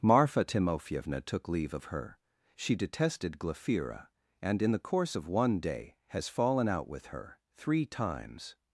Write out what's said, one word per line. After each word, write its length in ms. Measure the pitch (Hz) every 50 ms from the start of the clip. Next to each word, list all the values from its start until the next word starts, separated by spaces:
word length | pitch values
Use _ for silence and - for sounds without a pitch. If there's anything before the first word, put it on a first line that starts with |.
| -
Marfa 400 | 110 113 131 151 139 - 117 -
Timofyevna 800 | - - 104 92 87 82 76 - - 78 67 64 - 69 67 -
took 240 | - - - -
leave 260 | - 85 85 76 71 -
of 120 | 71 -
her; 320 | - - 73 58 - - _ _ _ _ _ _ _ _
she 200 | - - - 120
detested 640 | 92 101 87 - - 156 165 - - - 85 78
Glafira, 720 | - - 82 78 - - - 117 90 69 60 55 52 - - _ _ _ _ _ _
and 200 | - 92 104 98
in 100 | 107 110
the 80 | 110 101
course 360 | - - - 185 180 165 -
of 140 | 95 76
one 320 | 82 90 110 123 123 110 87
day 360 | - 82 71 55 55 - _ _ _
has 200 | _ - 95 -
fallen 400 | - - - 120 127 135 131 117
out 200 | 107 95 82 -
with 200 | - 71 67 -
her 320 | - - 64 50 - - _ _ _ _
three 320 | - - 151 156 160 151
times. 720 | - - - 117 92 76 62 55 55 57 - - - - _ _ _